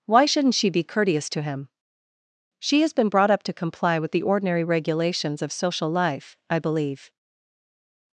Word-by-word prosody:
"Why 240 +6 +7
shouldn't 290 -5 +3
she 205 - +3
be 175 -2 0
courteous 175 -4 0
to 160 - -3
him? 140 -2 -7 0.9
She 290 +1 +3
has 320 -1 +1
been 250 -7 +2
brought 200 +1 +4
up 200 -1 +2
to 190 - -5
comply 170 -1 -1
with 160 0 -5
the 175 - 0
ordinary 190 -4 0
regulations 165 -1 -1
of 155 -2 -5
social 175 -2 -2
life, 170 -5 -2
I 165 -1 +1
believe." 155 -4 -4
170 Hz, 170 wpm, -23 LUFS, 155-200 Hz, 0.9 s, Why